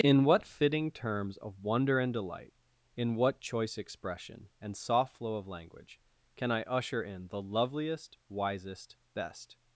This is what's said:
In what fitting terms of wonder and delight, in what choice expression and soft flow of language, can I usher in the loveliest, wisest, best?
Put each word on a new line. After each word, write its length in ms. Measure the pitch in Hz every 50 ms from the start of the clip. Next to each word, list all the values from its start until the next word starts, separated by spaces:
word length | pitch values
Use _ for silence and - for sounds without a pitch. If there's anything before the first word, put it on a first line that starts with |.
| -
In 200 | 139 139 139 135
what 200 | 143 170 - -
fitting 460 | - - - 147 147 151 151 156 156
terms 480 | - - - 113 104 104 98 98 98
of 240 | - - 110 95 98
wonder 380 | 98 104 110 123 135 139 135 131
and 120 | 127 127
delight, 440 | 117 117 101 90 85 - - - _ _ _ _ _ _ _ _ _
in 160 | 120 120 117 117
what 260 | 110 123 131 139 _
choice 380 | - - - 117 113 110 -
expression 680 | - 98 - - _ - 95 90 - - - 113 101 101 98 _ _
and 160 | 110 104 101
soft 400 | - - - 117 120 131 131 _
flow 200 | - 120 113 110
of 120 | 107 95
language, 540 | 95 92 85 85 85 - 71 - - - _ _ _ _ _ _ _ _
can 140 | - 127 120
I 140 | 117 113 107
usher 400 | - 127 127 120 - 139 117 95
in 240 | 98 98 92 90
the 140 | 87 - 101
loveliest, 760 | 98 98 101 110 120 131 139 151 151 156 160 160 - - - _ _
wisest, 680 | _ 101 98 98 98 101 95 90 95 95 - - _ - _ _ _ _
best? 440 | 104 90 80 - - - _ - _ _ _ _